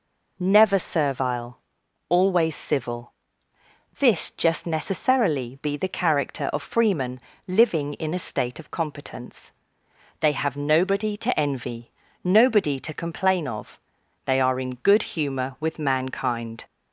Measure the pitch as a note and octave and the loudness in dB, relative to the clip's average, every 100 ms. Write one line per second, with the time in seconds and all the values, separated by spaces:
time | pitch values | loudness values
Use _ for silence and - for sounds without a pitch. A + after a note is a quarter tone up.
0 | _ _ _ _ F3+ G3+ G#3+ G3 - E3+ | _ _ _ _ 4 6 6 4 0 0
1 | C#3+ C3 B2+ B2 A#2+ - _ _ _ _ | 0 0 -2 -2 -6 -12 _ _ _ _
2 | _ F3 F#3+ F3+ D#3+ - - C#3+ A#2+ A#2+ | _ 2 4 2 0 -2 0 0 0 -6
3 | A#2+ _ _ _ _ _ _ _ _ - | -8 _ _ _ _ _ _ _ _ 0
4 | C4+ F#3+ - - E3 E3 E3+ D#3+ - F#3 | 2 2 -4 0 0 0 -2 -4 -2 -2
5 | - C4 G3+ C#3+ A#2+ C3+ D3+ C#3+ F#3+ - | 2 2 2 0 -4 -4 -4 -2 -4 0
6 | F3+ C#3+ - - C#3+ D3 - A#3 A3+ E3 | 2 2 -2 -4 -4 -4 -2 0 2 0
7 | B2+ B2+ - _ - F#3 A#3 D#3 C#3+ - | -4 -6 -14 _ -2 2 4 2 -4 -4
8 | D#3 F3 - - B2 - - - D3+ D3 | -4 -4 -2 -2 -2 -6 -10 -4 -4 -6
9 | - A#2+ C3 - - _ _ _ _ _ | -10 -10 -12 -14 -18 _ _ _ _ _
10 | _ _ D#3 C#3 C#3 C3+ D3 D#3 F3+ G3 | _ _ -2 0 -4 -2 2 2 4 0
11 | G#3+ G#3 A#3 - D3 C3+ B2+ A#2 A#2 _ | -2 -2 -2 0 0 -2 -6 -8 -12 _
12 | _ _ F3+ G3+ B3 A3 D3+ C3+ - - | _ _ 2 4 6 2 0 -4 -6 -6
13 | E3+ - F#3+ F#3 C#3+ A2 - - _ _ | -8 0 0 0 -2 -6 -10 -20 _ _
14 | _ _ - C3 C3 C3 B2+ B2+ - G#3 | _ _ -2 0 2 0 -4 -2 2 2
15 | - - C#3+ C3+ C3 B2+ D#3+ D#3+ D3 C3 | 2 -4 -4 -2 -4 -4 -4 -2 -2 0
16 | C3 - B2+ A#2 A#2 A2+ - _ _ | -2 -2 -2 -2 -6 -10 -14 _ _